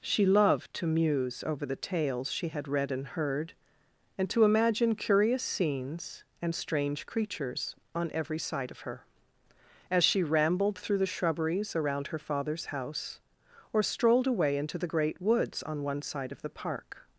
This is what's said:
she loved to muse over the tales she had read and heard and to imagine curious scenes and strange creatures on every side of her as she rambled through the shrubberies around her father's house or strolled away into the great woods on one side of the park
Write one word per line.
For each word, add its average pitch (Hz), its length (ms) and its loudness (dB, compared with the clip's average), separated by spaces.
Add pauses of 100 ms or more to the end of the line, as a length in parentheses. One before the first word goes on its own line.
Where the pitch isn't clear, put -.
she - 220 2
loved 190 480 4
to - 140 -4
muse 151 580 2
over 147 180 -4
the 135 120 -4
tales 139 560 -2
she - 160 -4
had 147 200 -6
read 139 240 0
and 135 140 -2
heard 147 480 -2 (640)
and 190 140 0
to 233 120 6
imagine 220 520 4
curious 220 480 2
scenes 143 800 -4 (180)
and 170 140 -2
strange 143 500 -2
creatures - 720 -6 (180)
on 170 160 -2
every 160 300 -4
side 131 320 -4
of 123 100 -14
her 123 260 -10 (840)
as 180 160 4
she 190 180 2
rambled 165 540 2
through 202 220 -2
the 190 80 2
shrubberies 165 680 -2
around 143 340 -2
her 156 100 -6
father's 147 480 -4
house - 540 -8 (520)
or 214 80 4
strolled 240 460 4
away 160 320 2
into 156 180 -2
the 165 100 -2
great 156 360 0
woods 196 420 0
on 151 180 -4
one 143 200 -2
side 135 320 -6
of - 80 -12
the 151 80 -6
park - 580 -8 (120)